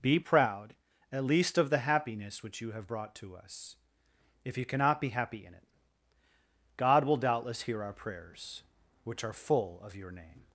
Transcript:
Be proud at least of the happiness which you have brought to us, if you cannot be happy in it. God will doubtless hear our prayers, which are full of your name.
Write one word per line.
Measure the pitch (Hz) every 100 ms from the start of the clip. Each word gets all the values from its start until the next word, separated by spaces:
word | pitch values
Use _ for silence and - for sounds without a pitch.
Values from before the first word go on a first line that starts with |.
Be | 127 160
proud | - 156 120 101 110 - _ _ _
at | 135
least | 135 165 175 -
of | 143
the | 139
happiness | 123 151 151 107 101 -
which | 110 -
you | 113
have | 107 92
brought | 110 107 -
to | 98 90
us, | 87 - - - _ _ _ _ _ _
if | 131 127
you |
cannot | 123 135 143 151
be | 139
happy | 110 120 110
in | 95
it. | 87 _ _ _ _ _ _ _ _ _ _ _ -
God | 127 143
will | 139 147
doubtless | 127 117 120 113
hear | - 110
our | 104
prayers, | 101 110 90 85 85 - - _ _ _ _
which | 117 117
are | 110
full | 110 - 143 95 87
of | 104 101
your | 92
name. | 90 80 78 -